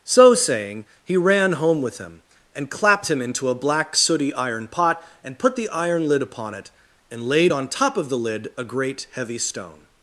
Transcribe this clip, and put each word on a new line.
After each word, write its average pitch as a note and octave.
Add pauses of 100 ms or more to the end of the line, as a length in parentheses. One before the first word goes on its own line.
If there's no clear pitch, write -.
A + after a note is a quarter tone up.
So B3+
saying, G#2+ (180)
he F3+
ran F#3+
home D#3
with A#2+
him, E2 (340)
and C#3
clapped G3+
him C#3+
into B2
a B2
black D3
sooty D3
iron A2+
pot, E3+ (220)
and C3
put B3+
the A3+
iron E3
lid C#3+
upon A2
it, G2 (380)
and A#2
laid E3
on C#3
top -
of D3+
the C3
lid A2
a B2+
great C3
heavy A#2+
stone. F2 (140)